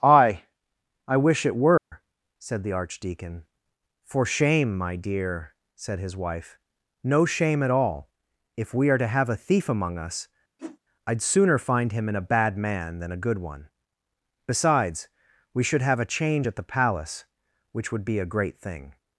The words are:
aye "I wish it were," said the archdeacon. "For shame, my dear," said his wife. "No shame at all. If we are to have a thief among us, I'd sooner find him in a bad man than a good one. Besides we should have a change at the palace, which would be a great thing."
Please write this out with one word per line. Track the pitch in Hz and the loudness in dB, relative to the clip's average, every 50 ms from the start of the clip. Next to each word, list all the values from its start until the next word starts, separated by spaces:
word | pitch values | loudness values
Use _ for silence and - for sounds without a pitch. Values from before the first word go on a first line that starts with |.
| - | 8
aye | 139 147 143 127 113 101 82 _ _ _ _ _ _ _ _ _ _ _ _ _ | 10 8 10 8 6 2 -2 _ _ _ _ _ _ _ _ _ _ _ _ _
"I | - 131 | 0 2
wish | 135 139 160 156 - - | 4 4 4 2 4 0
it | 139 98 | -2 0
were," | 117 131 156 175 160 _ _ - - _ _ _ _ _ _ _ _ | 2 4 4 4 4 _ _ -20 -20 _ _ _ _ _ _ _ _
said | - - 127 104 92 | -10 -6 -6 -4 -4
the | 104 | -4
archdeacon. | 92 92 90 87 - - - 92 87 - 90 85 85 85 80 _ _ _ _ _ _ _ _ _ _ _ _ | -4 -4 -4 -6 -10 -10 -8 -8 -8 -8 -10 -12 -12 -14 -16 _ _ _ _ _ _ _ _ _ _ _ _
"For | - - 135 123 | -4 -2 -2 0
shame, | - - - 151 143 156 160 139 117 98 | 0 2 2 2 4 4 2 2 0 -2
my | 92 90 87 90 | -2 -4 -4 -6
dear," | 90 87 101 98 98 92 92 87 82 78 - _ _ _ _ _ | -6 -6 -4 -4 -2 -2 -2 -4 -6 -8 -12 _ _ _ _ _
said | - - - 104 90 | -14 -8 -8 -6 -6
his | 95 92 90 | -6 -8 -8
wife. | 95 92 85 82 85 - - - _ _ _ _ _ _ _ _ _ - | -6 -6 -6 -6 -6 -10 -14 -20 _ _ _ _ _ _ _ _ _ -2
"No | 127 143 151 170 | 0 2 2 2
shame | 165 - - 170 156 151 147 | 2 0 0 0 0 0 0
at | 139 127 | 0 2
all. | 127 131 131 104 78 71 69 _ _ _ _ _ _ _ _ _ _ | 2 2 2 0 -2 -6 -12 _ _ _ _ _ _ _ _ _ _
If | - 110 - - | -8 -8 -4 0
we | 127 139 143 | 0 2 2
are | 135 | 2
to | 123 127 | 2 0
have | 107 120 135 135 120 | 0 0 0 0 0
a | 113 | -2
thief | - - - 185 202 - - | -6 0 2 2 2 2 0
among | 123 104 92 87 87 | -2 -2 -2 -4 -6
us, | 85 80 85 - - - _ _ _ _ _ _ _ - - - _ _ _ _ _ _ | -8 -8 -8 -10 -10 -12 _ _ _ _ _ _ _ -14 -14 -14 _ _ _ _ _ _
I'd | - 117 113 | -4 -4 -2
sooner | - - - 190 196 185 151 | -2 2 4 4 4 6 4
find | 123 - - 127 120 120 117 | 2 2 0 0 0 0 0
him | 101 117 110 | -2 -2 -2
in | 110 104 | -2 -2
a | 101 | -4
bad | 90 - 120 113 110 110 95 | 0 2 2 2 4 2 0
man | 104 104 104 104 92 82 82 85 85 | -2 -2 -2 -2 -4 -4 -6 -8 -8
than | 85 85 | -8 -6
a | 90 | -6
good | 90 90 117 113 | -4 -2 -2 -2
one. | 95 87 80 71 69 73 - _ _ _ _ _ _ _ _ _ _ _ _ _ _ _ | -2 -4 -10 -12 -14 -18 -20 _ _ _ _ _ _ _ _ _ _ _ _ _ _ _
Besides | - 123 - - 165 151 135 107 87 82 - - _ _ _ _ _ _ _ _ _ _ | -4 -4 0 2 2 2 2 2 0 -4 -8 -14 _ _ _ _ _ _ _ _ _ _
we | 120 123 | -2 0
should | - 160 143 | 2 0 0
have | 127 135 131 120 | 2 2 0 0
a | 117 | 0
change | - - - 160 156 151 147 135 | -4 -2 -2 -2 0 0 0 0
at | 117 - | -2 -4
the | - 95 | -6 -12
palace, | - - 131 127 120 98 80 76 - - - - _ _ _ _ _ _ _ _ _ | -6 -2 0 0 2 0 -2 -6 -10 -14 -16 -16 _ _ _ _ _ _ _ _ _
which | - 117 110 - | -8 -8 -6 -4
would | 113 110 98 | -6 -4 -4
be | 110 110 101 | -2 -2 -2
a | 92 | -2
great | 87 101 107 101 90 - | -2 -2 -2 -2 -2 -4
thing." | _ - 101 85 73 67 69 69 _ _ _ _ | _ -10 -10 -10 -10 -12 -16 -20 _ _ _ _